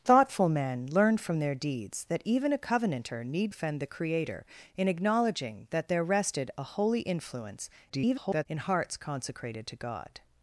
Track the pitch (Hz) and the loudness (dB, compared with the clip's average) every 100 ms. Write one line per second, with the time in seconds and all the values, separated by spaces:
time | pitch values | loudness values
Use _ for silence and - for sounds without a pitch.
0 | - 254 262 - 180 151 135 123 127 170 | 8 8 8 4 2 2 0 -4 2 4
1 | 214 220 - 165 147 135 147 127 98 - | 6 4 0 0 0 -2 -4 -4 -6 -10
2 | - 165 202 247 285 285 - 233 226 131 | -4 -4 0 0 2 -2 0 0 2 -2
3 | 113 117 120 160 214 - 160 151 139 - | -6 -8 -4 -2 -4 -2 -4 -2 -6 -4
4 | 165 165 151 90 - - - - 190 170 | -2 0 -2 -6 -12 -20 -16 0 0 2
5 | 202 226 233 - 123 107 113 165 - 170 | 2 4 2 0 -8 -10 -4 -4 0 0
6 | 170 196 196 - 131 - 135 - 208 233 | 2 2 2 -2 -4 -6 -6 0 2 2
7 | - 170 - 127 107 95 - - _ 135 | 0 -4 -4 -10 -10 -12 -14 -16 _ 0
8 | 226 269 - 156 147 156 - 180 - - | 0 0 0 -2 0 -4 0 0 0 -8
9 | - 139 - - 120 113 - 117 120 107 | -6 -6 -6 -8 -8 -8 -10 -10 -8 -8
10 | - - _ _ | -10 -20 _ _